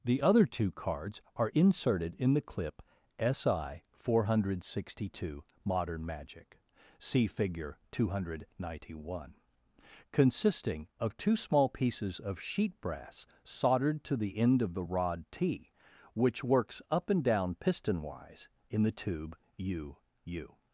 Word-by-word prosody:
The 125 +2 +2
other 205 +7 +8
two 110 - -1
cards 100 +5 -5
are 115 -2 +2
inserted 130 - +4
in 130 +1 +4
the 150 - +4
clip - - -7 0.4
s - - +1
I - - 0
four 115 -1 +2
hundred 100 -4 +1
sixty - - -6
two 70 0 -7 0.2
MODERN 90 -4 -1
MAGIC. 80 -3 -11 0.4
(see 120 -4 +2
Figure 85 -8 -4
two 115 -4 +1
hundred 85 -5 -5
ninety 80 -1 -9
one), 85 +3 -9 0.8
consisting 130 - +3
of 115 -3 -2
two 215 +3 +3
small 145 -10 +4
pieces 110 -7 -2
of 100 -2 -6
sheet 205 -2 -1
brass 85 -4 -8 0.2
soldered 145 +4 +2
to 140 - 0
the 105 -3 -3
end 120 +2 +6
of 95 -6 -2
the 90 - -3
rod 90 -2 -2
t, - - -2 0.4
which 120 +2 +2
works 125 -4 +3
up 175 +5 0
and 185 -5 +4
down 100 -8 +2
piston 105 - 0
wise 70 -4 -12 0.2
in 110 0 +2
the 110 - +2
tube 80 -4 -6 0.2
u 85 -7 -6 0.3
u. 85 0 -9
105 Hz, 150 wpm, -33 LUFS, 85-130 Hz, 0.8 s, other